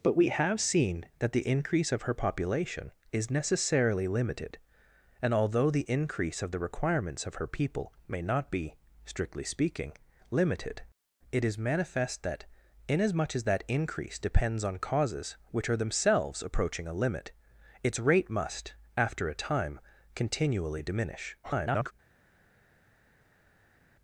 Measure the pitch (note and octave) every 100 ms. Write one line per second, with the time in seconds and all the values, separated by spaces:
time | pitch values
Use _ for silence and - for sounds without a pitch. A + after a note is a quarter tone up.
0 | - B2 F3 - D#3+ A3 - F3 A2 E2+
1 | - _ A#2 B2 - C3+ C#3+ E3 E3 A#2+
2 | - A#2+ G#2+ - F2 B2+ F3 - - -
3 | - A2 A2 C#3 - F#3 - D3 A#2+ G2
4 | F#2 G#2+ A#2 - - - _ _ _ _
5 | _ - A#2+ A2+ G#2+ A#2 C#3+ D3 - C3
6 | D3+ - E2+ - F#2 F2+ E2+ - D#3+ E3
7 | F2+ C#2 - - - - C#3+ - - -
8 | - F#2 F2 C3 C#3 F#2+ D#2 - - -
9 | - - F2 D2 C2+ - D#3+ - C#2+ -
10 | - _ - B2+ F3+ G#2 - - - _
11 | _ _ - B2+ A#2 G#2+ A2+ D#3+ F3+ B2+
12 | B2+ - F2+ D2+ - - _ - - D3+
13 | G#3+ E3 D#3 C3 A2 G2 - C3 D#3+ -
14 | C#2 - - - A#2 A2+ G#2 F#2 - C#3
15 | C#3+ D2+ - - - A#2 - A2+ A2 -
16 | G3+ F#3+ C#2+ - - - F2 - E2 E2+
17 | B2 E2 - - _ - - - B2 A#2
18 | A#2+ F#3 - G#2+ - - - - - -
19 | A2+ - E2+ D2 - D3 D#2 D2 - -
20 | - - A#2+ - D3+ G#2+ D#2+ D#2 D2+ G#2
21 | G2+ - - - - C3 - B2 C3 _
22 | _ _ _ _ _ _ _ _ _ _
23 | _ _ _ _ _ _ _ _ _ _